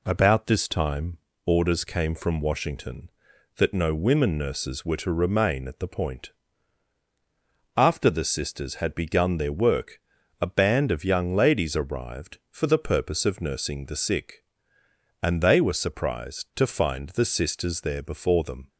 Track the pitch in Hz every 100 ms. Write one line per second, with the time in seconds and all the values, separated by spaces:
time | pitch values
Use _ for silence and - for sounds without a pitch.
0 | - 90 98 110 - 110 - - 76 71
1 | 82 85 _ _ - 85 85 85 - 90
2 | 80 80 90 82 76 73 - 69 - 65
3 | - _ _ _ _ - 98 95 82 78
4 | 98 151 120 78 69 67 - 65 82 78
5 | - 82 87 107 107 69 65 - 90 -
6 | 78 64 - _ _ _ _ _ _ _
7 | _ _ _ _ _ _ _ - 143 -
8 | 123 80 73 - 73 - 69 - 82 78
9 | 80 92 90 85 73 76 117 71 - -
10 | _ _ _ _ 90 - 98 123 143 80
11 | 95 92 90 92 135 131 80 80 67 67
12 | 60 64 80 - _ - 147 156 - 78
13 | - 80 107 92 80 67 - 71 69 73
14 | - 87 - - _ _ _ _ _ _
15 | _ _ 87 85 87 156 104 85 90 -
16 | 73 60 60 - - - - - 76 65
17 | 73 - - - 85 - 87 85 78 71
18 | 71 80 90 87 73 65 67